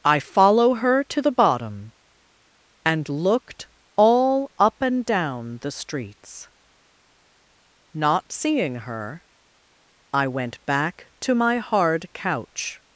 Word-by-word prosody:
I 150 +1 +5
follow 205 - +5
her 255 +3 +2
to 290 +1 -3
the 295 0 +2
bottom, 115 - +1 0.9
and 160 -2 0
looked 185 - -2 0.3
all 255 +6 +4
up 215 +5 +3
and 255 -2 0
down 130 - -3
the 145 - -6
streets. 115 - -10 1.4
Not 155 +3 0
seeing 270 - -1
her, 115 -3 -10 0.9
I 140 0 +2
went 125 -2 -7
back 145 +5 -2
to 255 - +1
my 235 0 +2
hard 185 -7 0
couch. - - -5
170 Hz, 110 wpm, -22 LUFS, -, 1.4 s, I